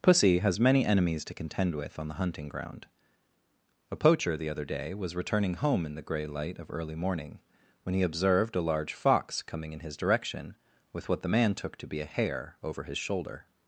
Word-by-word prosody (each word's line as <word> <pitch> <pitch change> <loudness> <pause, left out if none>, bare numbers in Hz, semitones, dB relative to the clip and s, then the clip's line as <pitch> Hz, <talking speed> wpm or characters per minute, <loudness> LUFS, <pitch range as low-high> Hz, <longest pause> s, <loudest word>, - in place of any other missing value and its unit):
Pussy 135 - +7
has 100 0 +2
many 130 +2 +7
enemies 90 -8 +2
to - - -9
contend 85 +2 -2
with 75 +1 -7
on 80 - -5
the 80 - -8
hunting 85 -6 -3
ground. - - -9 1.0
A - - -3
poacher, 155 - +5
the 80 0 -4
other 75 -1 -5
day, 90 - -5
was 90 -4 -5
returning 95 +1 0
home 135 - +1
in 75 - -7
the 80 - -8
grey 75 0 -3
light 75 +4 -5
of 85 - -12
early 80 0 -5
morning, 80 -4 -4 0.4
when 90 - -3
he 95 - +2
observed 95 +5 +3
a 90 - +2
large 80 -2 -1
fox - - +3
coming 80 -1 -8
in 80 - -10
his 75 -2 -9
direction, - - 0 0.4
with - - -8
what - - 0
the - - 0
man 115 -2 +5
took 95 - -8
to - - -11
be 75 - -5
a 75 - -4
hare 75 - -3
over - - -5
his - - -5
shoulder. - - -4
85 Hz, 210 wpm, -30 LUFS, 75-95 Hz, 1.0 s, Pussy